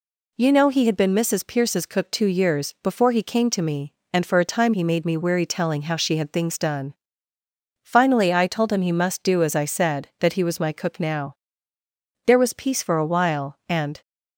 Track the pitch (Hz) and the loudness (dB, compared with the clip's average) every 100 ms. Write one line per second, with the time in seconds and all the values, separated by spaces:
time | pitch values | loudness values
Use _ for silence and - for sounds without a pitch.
0 | _ _ _ - 247 277 285 269 233 196 | _ _ _ 0 4 4 4 4 2 2
1 | 190 196 233 196 - 240 233 214 - 196 | 2 2 0 -2 -2 -2 0 -2 -2 -4
2 | - - 202 180 185 147 139 _ 190 - | -4 -2 0 2 0 0 -4 _ -6 0
3 | 247 233 - 233 240 208 160 143 143 _ | 2 2 -2 0 0 0 -2 -4 -8 _
4 | _ 180 170 185 175 - 233 208 165 165 | _ -4 2 0 2 0 0 2 0 0
5 | 165 160 175 180 170 - 165 151 151 165 | -2 -2 0 -2 -2 -2 -2 -4 -4 -4
6 | - 160 147 175 170 - 160 147 135 - | -2 -2 -2 -2 -4 -2 -4 -4 -8 -14
7 | _ _ _ _ _ _ _ _ _ 240 | _ _ _ _ _ _ _ _ _ 4
8 | 269 247 185 175 180 - 220 196 180 170 | 4 4 2 2 0 0 -2 0 0 0
9 | 180 - 190 180 160 151 147 - 170 143 | -2 -2 0 2 2 0 -4 -2 -2 -2
10 | - _ 170 196 170 165 160 - 180 - | -8 _ -2 0 -2 -2 -4 -4 -8 -4
11 | 160 156 139 - _ _ _ _ _ _ | -4 -4 -8 -14 _ _ _ _ _ _
12 | _ _ - 247 247 - 269 262 - 165 | _ _ 4 4 4 -2 -6 -4 -2 -2
13 | 156 175 175 147 139 - - 170 147 151 | 0 0 0 -2 -6 -12 -6 -4 -4 -8
14 | _ _ _ | _ _ _